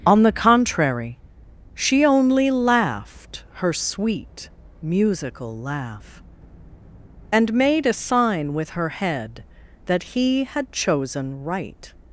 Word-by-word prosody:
On 210 +2 +7
the 225 - +6
contrary, 155 - +2 0.6
she 275 +1 +3
only 270 -1 +4
laughed 245 -2 -1
her 180 -2 -2
sweet, 205 +7 -4 0.3
musical 160 - -2
laugh, 120 -3 -10 1.1
and 225 +1 +3
made 280 +5 +3
a 240 - +3
sign 210 - 0
with 155 0 -5
her 170 -1 -3
head 140 - -6 0.4
that 180 +5 -2
he 260 +2 +1
had 280 0 -6
chosen 135 -4 -3
right. 175 +3 -8
195 Hz, 110 wpm, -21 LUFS, -, 1.1 s, On